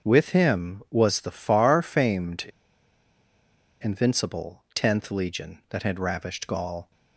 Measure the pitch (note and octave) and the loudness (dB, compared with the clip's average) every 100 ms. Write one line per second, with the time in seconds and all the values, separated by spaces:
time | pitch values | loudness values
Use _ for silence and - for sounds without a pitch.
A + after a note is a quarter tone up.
0 | G#2+ C3+ - F3+ E3+ F#2+ F2 G2 - A2+ | 6 4 4 2 4 2 -2 -10 -4 4
1 | G#2+ - G#2+ - - G#2+ A#2+ D#3+ E3 D#3 | 4 2 -8 -10 0 4 6 4 2 0
2 | B2 F#2+ F2 F2 E2 _ _ _ _ _ | 0 0 -4 -8 -14 _ _ _ _ _
3 | _ _ _ _ _ _ _ _ A2 G2 | _ _ _ _ _ _ _ _ -6 0
4 | B2 - G2 F2 E2 - _ - A#2 G#2 | 0 0 -4 -6 -10 -14 _ -2 0 0
5 | - G2 F#2 - D#2+ E2+ _ F#2+ G#2+ F#2 | -2 -4 -4 -6 -12 -16 _ -6 -4 -2
6 | F#2 F2 F#2 - - F#2 F2+ F2 - _ | -4 -4 -8 -12 -6 -6 -6 -10 -14 _
7 | _ | _